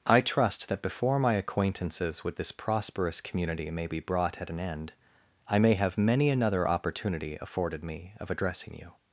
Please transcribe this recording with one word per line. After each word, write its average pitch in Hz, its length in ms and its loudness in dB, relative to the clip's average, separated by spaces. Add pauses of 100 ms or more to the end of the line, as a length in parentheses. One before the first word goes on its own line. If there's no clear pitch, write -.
I 117 160 8
trust - 480 0
that 101 120 -2
before 127 380 0
my 123 160 4
acquaintances 92 880 -2
with 87 120 -4
this - 160 -4
prosperous - 720 -2
community 82 480 -2
may 82 180 -4
be 80 120 -4
brought 87 420 0
at - 80 -6
an 85 100 -6
end, 80 340 -6 (560)
I 104 100 4
may 110 140 8
have 95 240 2
many 123 320 4
another 107 400 2
opportunity 82 720 -2
afforded 82 420 -4
me 82 380 -10
of - 100 -8
addressing 90 440 -4
you. 80 180 -16 (200)